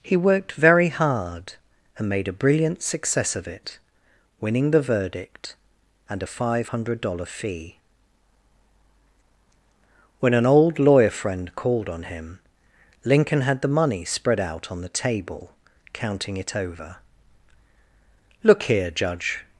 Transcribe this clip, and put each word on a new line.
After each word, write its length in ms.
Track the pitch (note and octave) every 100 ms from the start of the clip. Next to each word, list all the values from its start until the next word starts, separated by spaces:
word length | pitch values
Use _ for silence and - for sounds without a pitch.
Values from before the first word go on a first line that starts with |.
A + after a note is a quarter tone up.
He 160 | - F3+
worked 360 | F#3+ F#3+ F#3+
very 360 | - D#3+ F3 F3
hard 640 | - D#3 A#2+ F2 F2 F2+ - _ _ _ -
and 120 | G#2+
made 180 | G2 F#2+
a 60 |
brilliant 500 | F#2 C3+ D3+ D#3+ F3+
success 520 | - D#3+ - - -
of 120 | G#2 F2+
it, 320 | E2+ - - _ _ _ _ _ _
winning 320 | G#2+ A#2+ C#3+
the 100 | D#3
verdict 760 | C3 A2 F#2 F2+ F#2+ - - - _ _ _ _ _
and 140 | G2+
a 40 | F2+
five 440 | - A#2+ A#2 A2+
hundred 320 | A#2+ A2+ A#2
dollar 260 | G#2+ F2 F2
fee. 520 | - A2 F2 E2 _ _ _ _ _ _ _ _ _ _ _ _ _ _ _ _ _ _ _ _ _ _ _ _ _
When 140 | B2+
an 120 | A#2+ A#2+
old 340 | D3 E3 D#3+
lawyer 300 | C#3+ C#3 G#2
friend 440 | - G#2 F#2 F2
called 360 | - B2+ A#2+ G2
on 140 | E2+
him, 360 | E2 E2 D#2+ F2+ _ _ _ _ _ _
Lincoln 380 | A#2 C#3+ D3+ D3+
had 200 | C3 C3
the 120 | C#3
money 300 | D3+ D#3+ F#2+
spread 360 | E2+ - B2 G#2+
out 320 | F2+ D#2+ -
on 100 | F2+
the 60 | F2+
table 680 | - B2+ A2 E2 D#2 F#2 _ _ _ _
counting 440 | - A2+ G2+ - F#2+
it 180 | F#2
over. 440 | G#2+ F2+ E2+ D#2 F2+ _ _ _ _ _ _ _ _ _ _ _ _ _ _
"Look 200 | A3 G#3+
here, 260 | - G#2+ F2+
judge 560 | E2 F#2 F2 - - -